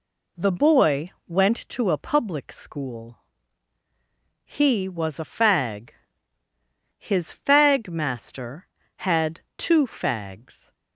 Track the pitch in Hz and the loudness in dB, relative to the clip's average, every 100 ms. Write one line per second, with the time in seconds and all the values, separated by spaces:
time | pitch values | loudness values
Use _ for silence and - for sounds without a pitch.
0 | _ _ _ - 190 180 294 302 170 139 | _ _ _ -2 -2 4 4 6 4 2
1 | 170 _ _ 175 196 233 - - 214 151 | -6 _ _ 2 2 2 -4 -2 0 0
2 | - 294 226 156 - - - 147 135 117 | 0 0 0 -6 -8 -14 -10 -8 -6 -8
3 | 117 120 _ _ _ _ _ _ _ _ | -12 -18 _ _ _ _ _ _ _ _
4 | _ _ _ _ _ - 285 220 190 170 | _ _ _ _ _ 0 2 2 -2 -2
5 | 160 147 156 - 220 175 123 104 117 _ | -4 -4 -10 0 2 2 0 -6 -12 _
6 | _ _ _ _ _ _ _ _ _ _ | _ _ _ _ _ _ _ _ _ _
7 | - 190 165 - - 285 294 277 202 165 | -2 -2 -2 -8 2 4 4 2 -2 -4
8 | 147 123 - - 120 147 _ _ _ _ | -4 -4 -10 -10 -10 -12 _ _ _ _
9 | 196 165 160 165 _ - - 330 269 - | -2 0 0 -6 _ -10 0 2 2 -2
10 | 156 113 98 95 127 - - _ _ | -4 -2 -8 -14 -18 -20 -20 _ _